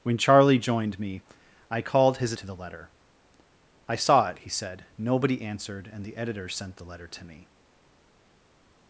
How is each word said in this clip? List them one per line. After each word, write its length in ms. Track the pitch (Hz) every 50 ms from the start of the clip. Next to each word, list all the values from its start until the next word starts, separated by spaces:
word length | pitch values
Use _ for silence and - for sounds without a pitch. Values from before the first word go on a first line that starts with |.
| _
When 140 | 120 120
Charlie 400 | 113 - - 139 139 139 139 135
joined 420 | 123 104 127 117 113 110 107 95 92
me 220 | 104 98 95 92 _ _ - _ _ _ _ _ _ _
I 120 | 113 117
called 360 | 113 - - 135 131 131 127
his 160 | - 127 113 113
to 100 | 110 98
the 80 | 95 98
letter. 340 | 90 90 87 85 82 82 - _ _ _ _ _ _ _ _ _ _ _ _ _ _ _ _ _ _ _
"I 80 | - 117
saw 320 | - - - 147 127 107 92
it," 100 | 87 -
he 100 | - 101
said. 360 | - - 107 92 92 92 - _ _
"Nobody 440 | - 110 120 127 127 135 135 131 -
answered 480 | 113 107 104 98 - - 101 98 90 110
and 140 | 110 104 98
the 100 | 107 -
editor 320 | 113 117 117 107 101 92
sent 300 | 92 - - 104 95 92
the 100 | - 90
letter 200 | 87 87 85 87
to 180 | 85 - - 92
me. 240 | 85 80 78 90 _ _ _ _ _ _ _ _ _ _ _ _ _ _ _ _ _ _ _ _ _ _ _ _ _ _ _ _